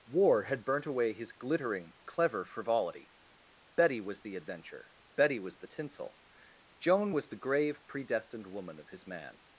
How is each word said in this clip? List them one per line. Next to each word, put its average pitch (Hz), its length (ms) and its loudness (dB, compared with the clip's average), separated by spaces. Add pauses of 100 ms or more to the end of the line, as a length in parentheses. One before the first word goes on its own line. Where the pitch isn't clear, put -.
War 131 380 4
had 123 220 -2
burnt 139 200 0
away 123 280 2
his 110 180 -8
glittering, 120 600 -2 (120)
clever 113 400 0
frivolity. 95 680 -2 (640)
Betty 147 240 4
was 98 220 -6
the 98 140 -8
adventure, 85 580 -10 (220)
Betty 139 240 4
was 92 180 -8
the - 100 -14
tinsel; - 560 -10 (580)
Joan 196 360 4
was 143 160 0
the 113 60 -8
grave, 143 520 0
predestined 120 600 -4
woman 92 320 -8
of 73 100 -20
his - 180 -14
man. 80 320 -10 (200)